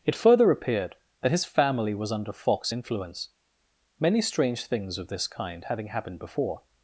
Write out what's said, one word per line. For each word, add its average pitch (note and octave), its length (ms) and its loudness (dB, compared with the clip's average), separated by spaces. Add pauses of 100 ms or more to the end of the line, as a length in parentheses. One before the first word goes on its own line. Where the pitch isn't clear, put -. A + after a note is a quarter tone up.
It D3 120 0
further A3+ 340 8
appeared A2 460 0 (260)
that C3 100 2
his F3 160 0
family B2 480 2
was G#2 180 -4
under G#2+ 200 -4
fox - 400 0
influence, G#2 600 -6 (720)
many G3 220 2
strange B2+ 460 -2
things F#2+ 320 -4
of F2 100 -10
this F#2+ 180 -6
kind F2 400 -10
having A2 220 -6
happened A2 300 -8
before. G2+ 440 -6 (200)